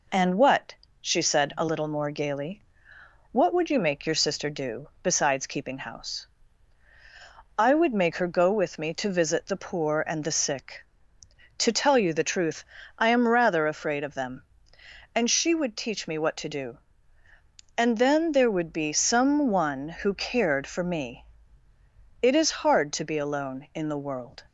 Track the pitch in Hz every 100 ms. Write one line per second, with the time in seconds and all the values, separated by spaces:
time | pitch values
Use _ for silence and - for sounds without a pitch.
0 | _ 185 180 185 269 190 - - _ _
1 | - 180 147 156 143 156 165 156 151 147
2 | 147 147 147 139 147 202 _ _ - -
3 | - _ _ 226 349 349 330 285 160 143
4 | - 156 156 - 147 147 131 113 147 _
5 | 190 170 151 135 - 143 131 135 117 113
6 | - - - _ - _ _ _ _ -
7 | - - - - - - 226 302 339 214
8 | 175 - 180 180 180 214 175 - 156 160
9 | 208 180 156 165 - 190 - 170 151 151
10 | - 160 156 - - 135 - - _ _
11 | _ _ - _ - - - 214 277 269
12 | 180 156 - 190 165 - - - - -
13 | 226 240 233 240 233 170 151 151 160 143
14 | 147 135 127 127 _ _ _ - - -
15 | - 226 233 - 330 330 262 - - 202
16 | - 156 156 - 160 147 131 117 _ _
17 | _ - - - _ - _ - 233 220
18 | 254 302 330 277 240 185 170 165 151 151
19 | - 233 269 294 277 190 151 135 147 170
20 | 202 190 - 247 185 139 139 - 180 170
21 | 123 160 - - - - _ _ _ -
22 | - - 240 285 311 - 311 240 147 -
23 | 160 156 143 143 139 131 143 165 156 147
24 | 139 131 120 - -